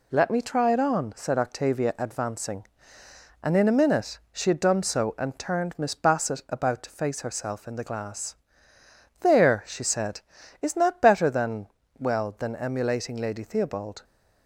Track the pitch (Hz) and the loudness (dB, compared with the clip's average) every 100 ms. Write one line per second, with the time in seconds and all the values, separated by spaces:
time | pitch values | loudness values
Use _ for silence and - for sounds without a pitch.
0 | _ 131 - 233 - 247 240 233 277 220 | _ 2 2 2 0 0 2 2 2 0
1 | 117 - - 127 120 - 139 127 120 - | -4 -8 -2 0 0 0 0 2 0 0
2 | 117 - 120 113 - 98 - _ - - | -6 -4 -6 -4 -8 -8 -12 _ -20 -20
3 | - - - _ 151 180 214 240 302 143 | -20 -20 -20 _ 0 4 4 4 4 2
4 | - - _ - 190 170 185 190 185 131 | -2 -16 _ -2 0 2 2 2 0 0
5 | 110 - 135 - - 175 175 - 147 - | -2 -2 -6 -6 -6 -4 -4 -6 -8 0
6 | 160 160 - 139 - 139 131 120 - - | 2 2 -2 -6 -6 -2 -2 -2 -10 -6
7 | 147 139 123 - 107 104 - 117 117 113 | -6 -4 -8 -6 -8 -8 -10 -10 -8 -8
8 | 104 98 - - _ _ _ _ - - | -8 -10 -12 -14 _ _ _ _ -20 -20
9 | _ _ 359 285 156 110 - - 123 - | _ _ 4 6 6 4 -4 -8 -4 -2
10 | 107 - _ - - - 302 339 349 359 | -4 -8 _ -20 -20 -8 -6 2 0 6
11 | 233 202 156 127 117 110 101 _ _ _ | 6 6 2 2 -2 -4 -10 _ _ _
12 | 127 113 107 101 117 113 127 131 120 123 | -2 0 -2 -4 -6 -4 -4 -2 0 -2
13 | - 117 113 110 110 214 185 101 104 101 | -4 -6 -4 -6 -4 -2 -2 -4 -8 -14
14 | _ _ _ _ | _ _ _ _